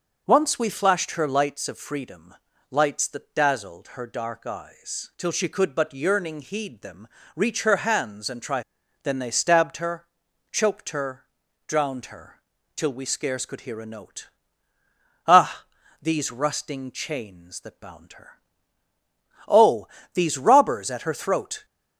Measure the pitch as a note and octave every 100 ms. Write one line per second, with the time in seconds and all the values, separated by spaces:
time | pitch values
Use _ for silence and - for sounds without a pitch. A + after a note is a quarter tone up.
0 | _ _ - C4+ D4+ - A3+ - G3 F3+
1 | - - D3 C3+ C#3+ C#3 - A#2 - D3
2 | B2+ F2+ E2+ - _ _ _ C3+ D3+ C#3+
3 | - C#3+ _ - C#3+ C3 G2 F2 - -
4 | A#2+ B2 A2+ A2 B2 G2 D2+ - - -
5 | - _ F3+ - E3 - F#3 C3 D3+ C3+
6 | D#3+ G3+ E3+ D#3 C3 G#3+ G#3 A2+ G2 F2
7 | G#2+ - - - A3+ - A3 G3+ A3 G#3+
8 | A#2 G#2 G#2 A#2+ - C3 - _ _ _
9 | D3 C3+ B2 - - E3+ D#3 - E3+ E3+
10 | _ _ _ _ _ - G#3+ G3 - D3+
11 | C3+ B2+ _ _ _ _ - D#3 C#3+ C3
12 | - F#2+ - _ _ _ _ - D3+ B2
13 | C3+ - C#3 B2+ - C3 C3 A2 A2 A2
14 | F#2 - - _ _ _ _ _ _ _
15 | _ _ - F3+ - - _ _ _ _
16 | D#3 D#3+ C3+ A#2+ D3 - - C3+ C3 -
17 | - D3 G#2+ F2+ F2 - A2 _ G2 E2
18 | E2 - - - _ _ _ _ _ _
19 | _ _ _ _ - G#3+ G#3 A#2 - -
20 | - - E3+ C3+ C#3+ C#4 F#3+ A2+ F#2+ B2
21 | D#3+ D3 - F3 - - _ _ _